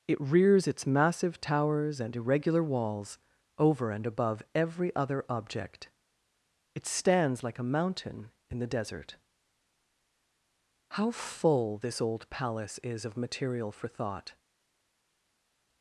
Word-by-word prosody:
It -, -, +2 dB
rears 180 Hz, +5 st, +7 dB
its 145 Hz, -, -2 dB
massive 165 Hz, +5 st, +3 dB
towers 150 Hz, -1 st, +1 dB
and 115 Hz, 0 st, -5 dB
irregular 145 Hz, +8 st, +2 dB
walls 110 Hz, -8 st, -3 dB, 0.4 s
over 150 Hz, -7 st, +4 dB
and 105 Hz, +3 st, -5 dB
above 110 Hz, -2 st, -1 dB
every 165 Hz, +3 st, 0 dB
other 140 Hz, -1 st, -1 dB
object; 115 Hz, -3 st, -7 dB, 0.8 s
it -, -, -8 dB
stands 155 Hz, -9 st, +3 dB
like 120 Hz, 0 st, -6 dB
a 125 Hz, 0 st, -3 dB
mountain 150 Hz, -, -2 dB, 0.2 s
in 120 Hz, -, -7 dB
the 120 Hz, -, -2 dB
desert. 115 Hz, -4 st, -6 dB, 1.7 s
How 215 Hz, +3 st, 0 dB
full 130 Hz, -, +1 dB
this 120 Hz, +2 st, -5 dB
old 115 Hz, -1 st, -2 dB
palace 110 Hz, -5 st, -5 dB
is 120 Hz, -2 st, -7 dB
of 115 Hz, -3 st, -8 dB
material 120 Hz, -2 st, -3 dB
for 115 Hz, -, -9 dB
thought! 105 Hz, -4 st, -7 dB
125 Hz, 120 wpm, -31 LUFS, 115-155 Hz, 1.7 s, rears